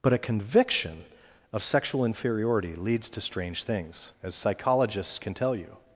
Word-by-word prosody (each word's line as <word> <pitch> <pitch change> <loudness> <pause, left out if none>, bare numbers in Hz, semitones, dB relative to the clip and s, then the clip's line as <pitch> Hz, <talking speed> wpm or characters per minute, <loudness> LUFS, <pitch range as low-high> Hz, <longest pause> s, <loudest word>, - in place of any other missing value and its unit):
But 130 - +5
a - - +6
conviction 110 - +2 0.5
of - - -2
sexual 130 -3 +2
inferiority 110 -5 0
leads 110 +6 -1
to 110 - -6
strange 90 -3 -3
things, 95 -8 -5
as - - -6
psychologists 125 -7 +1
can 105 - -6
tell 130 +5 0
you... 95 -7 -12
110 Hz, 150 wpm, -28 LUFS, 95-125 Hz, 0.5 s, a